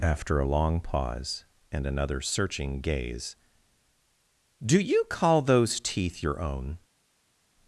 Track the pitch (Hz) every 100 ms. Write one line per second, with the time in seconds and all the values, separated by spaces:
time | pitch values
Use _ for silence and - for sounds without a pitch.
0 | 85 76 - 73 69 73 80 82 - 71
1 | 65 60 62 - _ _ _ 78 69 69
2 | 71 69 - - 98 - 69 69 73 71
3 | 60 58 - - _ _ _ _ _ _
4 | _ _ _ _ _ _ 110 190 202 415
5 | 440 - 170 160 135 127 113 - - -
6 | 90 - 78 71 80 67 65 82 _ _
7 | _ _ _ _ _ _